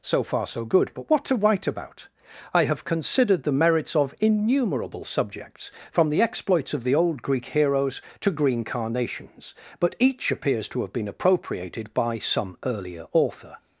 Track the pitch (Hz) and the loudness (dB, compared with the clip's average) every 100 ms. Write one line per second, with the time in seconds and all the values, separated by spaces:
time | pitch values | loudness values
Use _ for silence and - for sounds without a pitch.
0 | - 147 117 123 101 - 113 185 127 - | 0 0 0 -2 -2 -6 2 2 2 -4
1 | - 302 - 247 208 208 - 110 71 - | 0 0 2 2 2 2 -2 -4 -10 -16
2 | - _ - - - 175 139 147 - 165 | -20 _ -20 -20 -2 0 2 0 -2 -2
3 | - - 220 180 147 135 165 160 151 156 | 0 2 4 2 2 4 4 2 0 0
4 | 139 - 220 214 214 277 233 131 98 95 | 0 0 2 2 2 0 0 -2 -4 -8
5 | - - 110 - - - - - - - | -4 -2 -2 -6 -14 -16 -18 -16 -2 2
6 | 156 151 226 - - 175 127 139 120 143 | 2 2 0 -2 2 2 2 -2 2 2
7 | 175 143 - 131 - 151 143 139 139 - | 2 0 -2 -2 0 0 2 2 0 -4
8 | - - 202 156 143 120 110 123 113 123 | -16 -2 -2 2 0 2 -2 -4 -2 -2
9 | 117 - - - - - - - 175 - | -4 -6 -14 -18 -20 -20 -20 -2 -2 2
10 | 262 254 - 135 143 117 - 127 98 113 | 0 0 -4 -2 0 -2 -2 -4 -4 -4
11 | 104 - 185 190 - 98 90 107 110 - | -6 0 2 2 -2 -6 -6 -10 -4 -2
12 | 117 117 - 135 98 - 131 110 92 85 | 0 -2 -2 -2 -2 -6 -4 -4 -6 -10
13 | 82 165 131 - - - _ _ | 0 2 2 -2 -18 -20 _ _